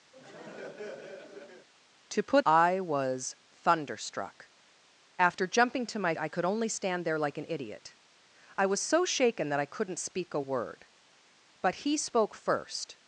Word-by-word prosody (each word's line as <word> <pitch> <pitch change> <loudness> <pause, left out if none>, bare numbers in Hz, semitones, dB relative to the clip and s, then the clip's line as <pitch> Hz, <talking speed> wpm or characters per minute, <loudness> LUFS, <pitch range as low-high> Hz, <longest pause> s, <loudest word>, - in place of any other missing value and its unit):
"To 210 - -1
put 280 +5 +4
I 170 +4 +6
was 135 -7 -2 0.2
thunderstruck. 165 -6 -2 0.7
After 180 +1 +4
jumping 240 +6 +3
to 220 0 -5
my 170 -4 +1
I 155 - -2
could 170 +3 -4
only 220 +5 0
stand 180 -4 -3
there 155 -1 0
like 145 -1 -2
an 155 - -7
idiot. 135 -10 -9 0.6
I 195 -1 +4
was 200 0 +1
so 320 - +3
shaken 230 - +2
that 145 0 +1
I - - -1
couldn't 180 +2 -6
speak 180 -3 -5
a 150 - -1
word. 135 -2 -5 0.7
But 185 +9 -1
he 300 +1 +2
spoke 230 -8 +1
first. - - -3
180 Hz, 140 wpm, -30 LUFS, 155-215 Hz, 0.7 s, I